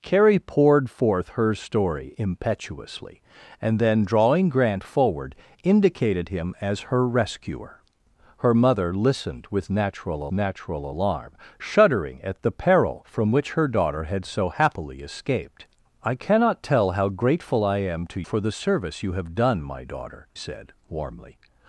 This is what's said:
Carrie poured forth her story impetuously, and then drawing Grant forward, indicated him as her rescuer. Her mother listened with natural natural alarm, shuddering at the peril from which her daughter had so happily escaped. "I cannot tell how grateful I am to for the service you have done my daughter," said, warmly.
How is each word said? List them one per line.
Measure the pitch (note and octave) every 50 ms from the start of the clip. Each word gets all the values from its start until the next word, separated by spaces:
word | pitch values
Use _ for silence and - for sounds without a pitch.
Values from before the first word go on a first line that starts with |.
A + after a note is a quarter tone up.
Carrie | - - F3 G3 G#3+ G#3+ G#3 F#3
poured | _ - - D3 D3 D3 D3 D3 C3+ A2+
forth | - - B2+ A2 G2 F2+ F2 -
her | - - A2+ A2 G#2+
story | - - - - A2 G2 F2+ D#2 C#2+ - - -
impetuously, | - A2 F#2+ F2 _ - A2+ G#2 - - - D#2 C2+ A1+ - - - - - - _ _ _ _ - - - - _
and | - A2 A2+
then | G#2 A#2 A2+ A2 A2 G#2
drawing | F2+ A2+ G#2+ A2 A#2+ C#3+ F3+ F#3+ F3
Grant | B2+ C3 B2+ A2+ G2+ F#2+ -
forward, | - - D3 C3+ A2+ E2+ C#2+ C2+ - - - - _ _ _ -
indicated | F3 G3+ G#3+ G3 F#3 - - B2+ A2 F#2+ F2+ E2+ -
him | F#2+ F2+ E2 F2+ - _
as | G#2 G2+ G#2 - - -
her | C3 B2+ B2+
rescuer. | B2 A#2+ B2 G#2+ - - - - - D2 B1 - - - _ _ _ _ _ _ _ _ _ _ _ _
Her | _ - B2 A#2
mother | A#2 A#2+ C3 B2+ G2+ F2+ E2+ F2+
listened | G2 G#2+ C3 C3+ - - F#2+ C#2 B1 - -
with | G#2 G2 - -
natural | F#2+ G#2 G#2 G2 - - - F#2+ D#2+ D2 D2 C#2+
natural | F2+ G2 G2+ G2 F#2 - - - E2+ D2 C#2+ C#2+
alarm, | - - - G3+ F3 C3+ A#2 A#2 _ _ - - _ _
shuddering | - - - G#3 G#3+ F#3+ C3+ G2+ D#2 C2+ B1+ -
at | - F#2+ F#2+ _
the | - A#2+
peril | - - - F3 F#3+ F3 A#2+ D#2 B1 - _
from | - - - A2 G#2
which | A2+ C#3+ C#3+ -
her | - E3 D#3
daughter | C#3 A2+ G#2 E2+ D2+ C#2+ D#2 D#2+
had | D#2 G2 G2 F#2
so | - - G#2+ F#2+
happily | F2+ - - D3+ D3 _ - D#2+ C#2 C2 C2+
escaped. | C#2+ C#2+ - - - - C3 G2+ - - _ _ - _ _ _ _ _ _ _
"I | - A2+ B2+
cannot | - - - G3+ A3 A#3 A#3 F#3 _ -
tell | - C#3+ A#2+ G2+ F#2
how | F2+ G2+ G2 G2+
grateful | F#2+ F#2 A#2+ B2 D3+ F3 - - C3+ A2+ G#2
I | G2 G2 G2+
am | G2 F#2 E2+ E2 F2
to | - - G2+
for | E2 - - A2
the | G2 A2
service | G2+ - - G3 G3+ D#3 F#2 D#2+ - -
you | - B2+
have | A#2+ F#2+ F2 E2 E2
done | G#2+ A#2 C3 A#2+ F2
my | C#2+ C#2 C2+ B1+ B1+
daughter," | C2 C#2 C2 B1 B1 - - - _ _
said, | - - - C#2 G#2 - - _ _ _ _
warmly. | E2 D#2 D2 - - - - B1 - _ _ _ _ _ _